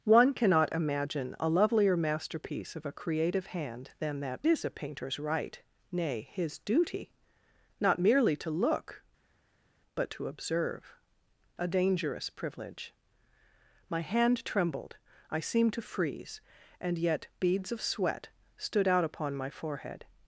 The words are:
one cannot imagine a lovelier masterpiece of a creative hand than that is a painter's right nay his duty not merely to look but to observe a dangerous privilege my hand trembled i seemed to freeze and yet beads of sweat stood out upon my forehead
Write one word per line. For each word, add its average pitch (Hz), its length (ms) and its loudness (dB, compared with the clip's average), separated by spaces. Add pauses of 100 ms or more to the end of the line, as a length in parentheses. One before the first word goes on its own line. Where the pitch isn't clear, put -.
one 240 300 8
cannot 175 400 4
imagine 143 640 -2
a 160 80 0
lovelier 202 480 4
masterpiece 156 800 -4
of 147 120 -8
a 139 40 -4
creative 165 560 -2
hand 131 520 -6
than 147 200 -2
that 135 280 -2
is 320 180 2
a 143 60 -2
painter's 139 480 -8
right 147 440 -4 (280)
nay 147 420 -2
his 165 260 -4
duty - 540 -2 (680)
not 196 180 2
merely 202 400 4
to - 120 -6
look 196 540 -2 (920)
but - 180 -2
to 135 160 -6
observe 156 680 -4 (640)
a 175 100 -2
dangerous 180 600 0
privilege - 640 -10 (960)
my 165 100 -2
hand 233 440 2
trembled 170 520 -2 (340)
i 156 100 -2
seemed 233 340 2
to 233 80 -4
freeze - 580 -4 (400)
and 175 180 -2
yet 165 300 0 (120)
beads 190 320 0
of 226 100 -6
sweat - 480 -4 (260)
stood - 320 0
out 180 160 4
upon 147 320 -4
my 135 140 -4
forehead 139 560 -8 (220)